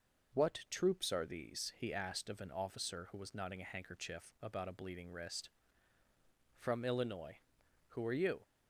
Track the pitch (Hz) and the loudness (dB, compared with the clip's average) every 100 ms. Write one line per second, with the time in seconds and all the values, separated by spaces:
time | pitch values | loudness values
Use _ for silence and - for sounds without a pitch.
0 | _ _ _ 127 160 - - - 180 190 | _ _ _ 6 6 4 -6 4 6 6
1 | - 90 80 85 60 - - - 113 85 | 2 2 0 -4 -6 -4 -6 -2 -2 0
2 | 92 - - 101 95 67 95 - - 87 | -2 -4 -6 -6 -4 -2 -2 -2 -4 -4
3 | 90 101 95 104 92 92 90 95 95 90 | -6 -8 -6 -4 -4 -4 -6 -8 -8 -8
4 | - 85 - _ 110 101 92 90 95 90 | -6 -6 -8 _ -4 -2 -2 -4 -6 -6
5 | 87 87 85 - - _ _ _ _ _ | -6 -6 -4 -6 -8 _ _ _ _ _
6 | _ _ _ _ _ - - 117 123 123 | _ _ _ _ _ -4 0 2 4 4
7 | 120 95 76 - _ _ _ _ _ - | 2 0 -6 -12 _ _ _ _ _ -2
8 | 113 131 185 110 - _ | 2 4 4 2 -6 _